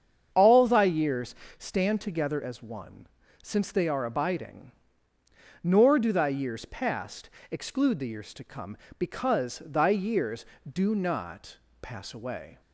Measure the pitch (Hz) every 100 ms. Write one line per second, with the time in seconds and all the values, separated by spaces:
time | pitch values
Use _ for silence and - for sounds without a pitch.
0 | _ _ _ 180 208 247 247 233 196 156
1 | 151 127 120 - - - - 196 190 214
2 | 208 165 143 147 123 120 110 110 - 98
3 | - _ _ _ - 208 196 196 170 139
4 | 120 117 160 180 - 95 95 _ _ _
5 | _ _ _ _ - - 170 190 254 294
6 | 220 180 147 139 131 113 - - 254 113
7 | 92 - - - - - - - 277 175
8 | 127 107 101 - - - 92 107 - -
9 | - - 262 196 123 - 165 147 165 208
10 | 196 220 117 117 - - 151 180 196 220
11 | 180 135 90 82 - - _ _ - 113
12 | - 117 123 98 76 - _